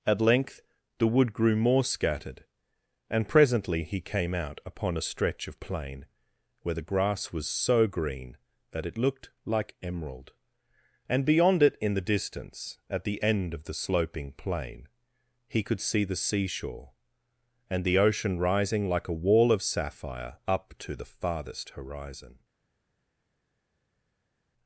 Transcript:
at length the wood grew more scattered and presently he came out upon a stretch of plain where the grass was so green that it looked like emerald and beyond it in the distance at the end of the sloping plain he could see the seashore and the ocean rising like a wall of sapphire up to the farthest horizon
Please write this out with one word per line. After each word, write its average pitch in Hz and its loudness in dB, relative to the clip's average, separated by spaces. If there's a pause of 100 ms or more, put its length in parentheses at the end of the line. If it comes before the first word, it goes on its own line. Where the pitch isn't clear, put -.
at 107 2
length 120 2 (360)
the 113 4
wood 120 4
grew 113 4
more 123 4
scattered - -4 (640)
and 113 0
presently 117 4
he 92 -4
came 90 -2
out 76 -6
upon 87 -4
a 80 -4
stretch - -4
of - -14
plain 69 -8 (560)
where 85 -2
the 82 -4
grass 98 -2
was 78 -4
so 117 2
green 67 -6 (340)
that 80 -6
it 87 -6
looked 135 -2 (120)
like 107 -4
emerald 76 -8 (760)
and 131 0
beyond 165 4
it 147 4
in 104 0
the 95 -2
distance - -6 (100)
at 95 -4
the - -4
end 98 0
of 78 -10
the - -8
sloping 82 -2
plain 64 -8 (600)
he 110 -2
could - -4
see 104 0
the 90 -4
seashore 71 -4 (760)
and 92 -2
the 90 4
ocean 101 2
rising 101 0
like 87 -2
a 82 -2
wall 113 6
of 104 4
sapphire 65 -6 (100)
up - -2
to - -8
the 69 -12
farthest 80 -6
horizon 67 -12 (2250)